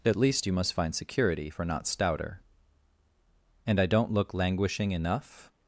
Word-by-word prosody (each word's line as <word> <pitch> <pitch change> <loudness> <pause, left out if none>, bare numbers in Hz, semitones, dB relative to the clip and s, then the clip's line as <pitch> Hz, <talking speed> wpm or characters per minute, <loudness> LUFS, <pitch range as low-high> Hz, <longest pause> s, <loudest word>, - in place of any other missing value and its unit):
At 115 -2 +4
least 135 +2 +3
you 95 - +1
must 90 0 +1
find 80 -3 -1
security 75 -1 -1
for 85 +2 -6
not 80 -3 -4
stouter." - - -1 1.3
"And 105 -3 +4
I 95 - +4
don't 110 +2 +3
look 100 -1 0
languishing 95 +2 0
enough?" 85 +1 -4
95 Hz, 160 wpm, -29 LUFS, 85-105 Hz, 1.3 s, At